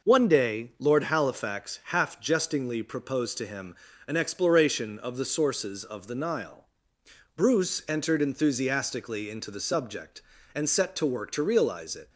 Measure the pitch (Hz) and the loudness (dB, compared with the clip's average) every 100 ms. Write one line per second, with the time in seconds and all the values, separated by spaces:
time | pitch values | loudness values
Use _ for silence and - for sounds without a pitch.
0 | 196 254 226 151 120 110 120 _ 139 151 | 6 6 8 6 4 -2 -8 _ 4 4
1 | - 156 135 - 110 101 - - - 175 | 4 2 2 0 -6 -6 -8 -14 -2 0
2 | 156 - - 160 - 147 127 117 110 131 | 0 -4 -2 0 0 -4 -2 -4 -6 -10
3 | - 131 120 - 104 101 92 85 - - | -4 -4 -4 -6 -8 -10 -12 -16 -20 -20
4 | - 160 160 - 175 170 151 - 110 104 | -6 -4 -4 0 4 6 6 2 -6 -6
5 | 123 123 135 - 147 123 104 98 - 107 | -8 -6 -4 0 0 0 -8 -8 -10 -12
6 | 95 123 165 143 82 69 _ _ _ _ | -8 -6 -4 -4 -8 -14 _ _ _ _
7 | _ - _ - 220 233 180 - - 156 | _ -20 _ 0 4 4 2 -4 -4 -2
8 | 160 156 147 131 151 127 131 135 127 123 | 0 2 0 2 2 2 0 -2 -2 -6
9 | 113 107 104 110 104 101 - 170 117 98 | -6 -6 -6 -8 -10 -8 -2 -2 -2 -12
10 | 78 - _ - _ 147 151 - 185 - | -12 -20 _ -20 _ -6 -2 0 0 0
11 | 151 123 104 - 160 233 135 87 80 80 | -2 -2 -4 -4 2 2 2 -2 -10 -12
12 | 73 | -14